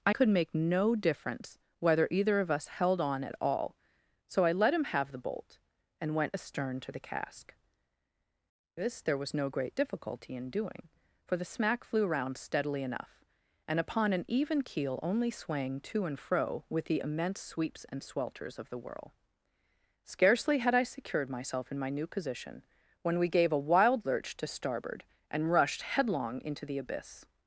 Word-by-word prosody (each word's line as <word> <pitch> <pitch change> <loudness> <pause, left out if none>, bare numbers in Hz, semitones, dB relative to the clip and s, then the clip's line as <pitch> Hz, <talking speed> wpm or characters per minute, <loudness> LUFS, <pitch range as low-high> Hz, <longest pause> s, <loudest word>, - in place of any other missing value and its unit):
I 200 +1 +5
could 255 -1 +5
make 170 -5 +3
no 180 +8 +3
difference 170 -9 -2 0.2
whether 160 -1 +5
either 200 +3 +4
of 185 -4 0
us 145 -1 0
held 180 -1 +2
on 140 -2 0
at - - -6
all; - - 0 0.5
so 185 - +3
I 165 - +5
let 210 - +5
him 315 -4 +2
have 140 - 0
the 130 - -9
bolt, 125 - -8 0.4
and 155 0 -2
went 155 +4 +1
astern 135 -8 -4
to - - -9
the - - -9
cask. - - -8 1.2
"This 235 +8 -3
there 145 -3 +1
was 140 +1 -5
no 140 -2 0
great 130 -1 -3
difficulty 270 - -4
in 125 +1 -7
doing, 200 -3 -5 0.4
for 180 - +1
the 180 - -4
smack 220 +6 0
flew 215 -2 +2
round 130 -6 -1
steadily 145 -2 -1
enough, 130 -2 -7 0.4
and 155 +1 0
upon 210 +4 +2
an 175 - 0
even 285 +4 +2
keel 140 - -3
only 225 +9 +1
swaying 140 - -4
to 210 +1 -2
and 145 -4 -4
fro 180 +5 -1
with 160 0 -1
the 160 - +1
immense 165 +6 -2
sweeps 160 -1 -4
and 135 0 -7
swelters - - -6
of - - -10
the - - -7
whirl. - - -12 0.9
Scarcely 245 +9 +5
had 245 0 +3
I 250 +1 +7
secured 240 - -3
myself 130 0 -4
in 140 0 -5
my 135 0 -2
new 150 +3 -3
position 160 - -6 0.4
when 170 0 +1
we 175 0 +3
gave 170 -1 +5
a 145 -1 +1
wild 205 +8 +6
lurch 130 - -1
to - - -4
starboard - - -5 0.3
and 155 +3 0
rushed 170 -4 +5
headlong 185 - 0
into 150 -2 -7
the 140 -1 -4
abyss. 130 -3 -8
165 Hz, 180 wpm, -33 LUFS, 140-205 Hz, 1.2 s, I